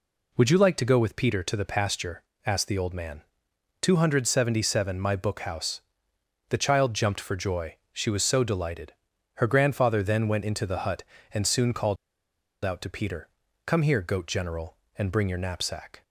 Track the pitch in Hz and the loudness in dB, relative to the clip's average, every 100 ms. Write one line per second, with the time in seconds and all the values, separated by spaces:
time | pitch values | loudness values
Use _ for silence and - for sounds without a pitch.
0 | _ _ _ - 120 185 196 - 120 127 | _ _ _ 2 4 6 4 4 2 4
1 | 110 - 123 101 87 104 98 - 101 - | 2 0 -2 0 -4 -4 -2 -2 -2 -4
2 | 90 82 _ _ - 98 - 98 90 90 | -8 -10 _ _ -2 -2 0 -2 -2 -6
3 | 82 76 _ _ _ _ _ _ - 175 | -10 -12 _ _ _ _ _ _ 2 4
4 | 165 143 120 135 117 110 107 113 98 92 | 4 2 2 2 2 2 2 0 0 -2
5 | 98 98 104 - 98 82 - - _ _ | 0 0 -2 -4 -8 -6 -6 -8 _ _
6 | _ _ _ _ _ 113 - 139 135 107 | _ _ _ _ _ -2 2 4 2 2
7 | 107 98 - 95 101 90 80 - _ - | 0 -2 -6 -4 -2 -4 -6 -12 _ -6
8 | - 101 - 135 113 98 85 85 78 _ | -2 0 2 2 2 -2 -4 -8 -12 _
9 | _ _ _ - 120 135 143 - 123 107 | _ _ _ -2 2 4 4 2 2 2
10 | 101 107 110 107 101 104 95 90 101 87 | 2 2 2 0 -2 -4 -2 -2 -4 -6
11 | - - _ 107 101 - 120 117 107 98 | -10 -20 _ -4 0 2 0 0 -2 -2
12 | _ _ _ _ _ _ 98 90 92 - | _ _ _ _ _ _ -6 -4 -8 -6
13 | 101 85 - _ _ _ - 165 151 127 | -6 -6 -12 _ _ _ -2 0 2 0
14 | 90 95 90 101 87 82 82 _ _ - | 0 -4 -2 -4 -4 -6 -8 _ _ -4
15 | 98 107 98 90 92 87 - 80 - - | 0 0 0 -2 -4 -6 -8 -8 -12 -20
16 | _ | _